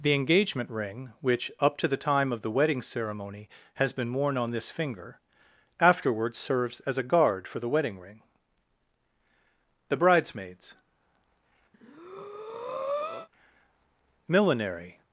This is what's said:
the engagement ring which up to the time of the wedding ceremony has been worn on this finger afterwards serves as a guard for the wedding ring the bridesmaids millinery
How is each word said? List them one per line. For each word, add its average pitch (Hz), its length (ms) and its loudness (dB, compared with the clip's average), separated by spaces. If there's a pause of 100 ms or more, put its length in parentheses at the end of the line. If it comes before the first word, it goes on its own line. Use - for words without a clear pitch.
the 147 120 4
engagement 143 580 2
ring 110 400 -6 (100)
which 123 380 2
up 147 180 2
to - 100 0
the 135 140 0
time 139 320 2
of 113 80 -4
the 113 80 -4
wedding 131 320 2
ceremony 107 680 -6 (280)
has 135 180 0
been 120 180 -4
worn 139 240 0
on 120 140 0
this 117 220 -4
finger 120 460 -8 (640)
afterwards 123 600 4
serves 123 420 -2
as 131 160 -2
a 127 60 -2
guard 123 440 4
for - 120 -8
the 120 100 -4
wedding 127 300 0
ring 101 220 -18 (1700)
the 143 80 2
bridesmaids 135 760 2 (3500)
millinery 110 680 2 (140)